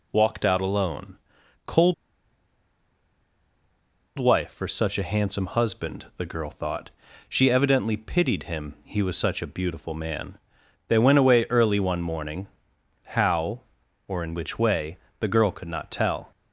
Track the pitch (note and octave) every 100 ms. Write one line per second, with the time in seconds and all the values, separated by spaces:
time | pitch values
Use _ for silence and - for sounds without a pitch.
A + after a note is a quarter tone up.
0 | _ G#2+ G#2+ - G2+ F#2+ F#2+ G2+ F#2 D2+
1 | - - _ _ _ _ - - F3+ E3+
2 | _ _ _ _ _ _ _ _ _ _
3 | _ _ _ _ _ _ _ _ _ _
4 | _ C#3+ B2 F#2+ D#2 - F2+ - G#2 -
5 | E2+ G#2+ G2+ - F#2+ A#2+ A2+ - E2 D2
6 | - - F2 E2 D2+ - D#2 D#2 - _
7 | _ - _ - C3 B2+ C#3 C3+ A2 G#2
8 | - F3 D#3 F2+ - D#2+ D2 - - G#2
9 | F#2+ - G2+ - D2+ - F2+ D#2+ - D#2
10 | D#2+ D2 - F#2+ _ _ _ _ _ A2+
11 | B2 C#3+ C3 A#2+ A2+ A#2+ A2+ G2+ F#2 F2
12 | E2+ D#2+ D2+ D#2+ G2 _ _ _ _ _
13 | - A#2 G2+ E2+ E2 B2 _ _ _ _
14 | - F#2 E2 E2 D#2+ - A2+ F2 D#2 E2
15 | _ _ G#2+ A2+ G#2 - E2+ D#2+ - -
16 | G#2+ D2+ - _ _